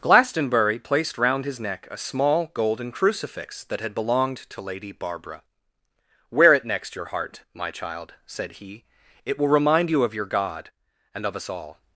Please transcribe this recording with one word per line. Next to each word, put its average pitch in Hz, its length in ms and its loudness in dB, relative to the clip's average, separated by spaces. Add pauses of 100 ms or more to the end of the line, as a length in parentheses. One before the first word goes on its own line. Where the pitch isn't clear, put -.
Glastonbury 127 760 4
placed 147 400 -2
round 131 260 2
his 135 140 -6
neck 101 320 -8
a - 60 -10
small 147 580 0
golden 113 360 -2
crucifix - 720 -4
that - 160 -6
had 107 120 -6
belonged 123 440 0 (120)
to - 120 -12
Lady 98 300 -8
Barbara. 82 520 -8 (880)
'Wear 151 240 8
it 123 100 -2
next 107 300 -4
your 87 180 -8
heart, 85 280 -6 (120)
my 87 160 -6
child,' 85 460 -10 (100)
said - 280 -8
he; 104 320 -16 (400)
'it 135 120 -2
will 147 100 2
remind 151 440 4
you 147 120 4
of 110 120 -2
your 107 100 -2
God, 95 460 -4 (420)
and 101 100 -6
of 98 120 -2
us 98 160 -8
all. 80 300 -10 (140)